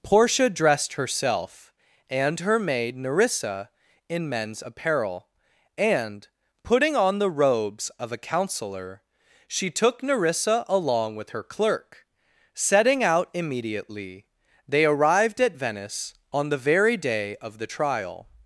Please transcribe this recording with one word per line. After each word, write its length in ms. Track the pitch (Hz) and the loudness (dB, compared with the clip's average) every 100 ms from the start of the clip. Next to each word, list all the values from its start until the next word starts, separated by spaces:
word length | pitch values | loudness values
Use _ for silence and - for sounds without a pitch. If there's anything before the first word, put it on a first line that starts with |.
Portia 460 | - 208 233 - 254 | 6 6 6 4 0
dressed 440 | 165 156 143 - | 4 4 4 0
herself 800 | - 127 - 131 101 87 - - _ _ _ _ | -4 -4 -2 0 0 -4 -14 -20 _ _ _ _
and 300 | 131 139 165 | -2 0 0
her 200 | 180 226 | 0 0
maid 380 | 185 127 117 127 | 2 0 -2 -4
Nerissa 720 | 131 156 240 - 110 98 101 _ _ _ _ | -2 2 2 0 -4 -6 -10 _ _ _ _
in 180 | 170 160 | -6 -4
men's 340 | 120 110 107 | -4 -4 -8
apparel, 640 | 123 - 165 151 104 90 _ _ _ _ _ - | -14 -6 -2 0 -2 -6 _ _ _ _ _ -2
and, 500 | 214 160 110 101 - _ _ _ | 0 0 -4 -12 -20 _ _ _
putting 320 | - 247 311 277 | 0 2 4 2
on 240 | 190 202 | 2 2
the 100 | 202 | -2
robes 600 | 147 139 117 104 104 - - | 4 4 4 -2 -6 -12 -10
of 120 | 120 | -8
a 60 | 117 | -8
counselor, 880 | - 165 190 - 104 98 92 98 _ _ _ _ _ | -2 -2 -2 -6 -8 -8 -10 -14 _ _ _ _ _
she 220 | - 185 | -6 -4
took 320 | - 226 247 | 2 0 0
Nerissa 640 | 262 269 165 170 - 226 - | -2 0 0 0 0 -2 0
along 480 | 190 151 117 110 107 | -2 2 0 -2 -6
with 140 | 107 | -10
her 120 | 113 | -10
clerk; 640 | - - 214 170 _ - _ _ _ _ _ | -10 -2 0 0 _ -20 _ _ _ _ _
setting 500 | - - 196 226 277 | -6 2 4 4 2
out 260 | 202 165 180 | 2 2 0
immediately, 920 | 175 165 123 113 104 - 104 95 92 _ _ _ _ - | -6 -4 -4 -4 -6 -8 -12 -12 -14 _ _ _ _ -2
they 160 | 143 156 | 2 4
arrived 560 | 147 151 180 226 214 | 4 4 4 2 0
at 160 | 247 147 | -2 0
Venice 560 | 127 104 101 - - _ _ | -6 -6 -10 -10 -12 _ _
on 160 | 143 147 | -4 -2
the 100 | 143 | 0
very 380 | 131 170 220 233 | 2 4 4 0
day 400 | 143 110 104 104 | -2 -2 -4 -8
of 160 | 113 110 | -12 -10
the 100 | |
trial. 640 | 110 - 147 120 92 87 - - | -10 -4 -2 -2 -6 -10 -18 -20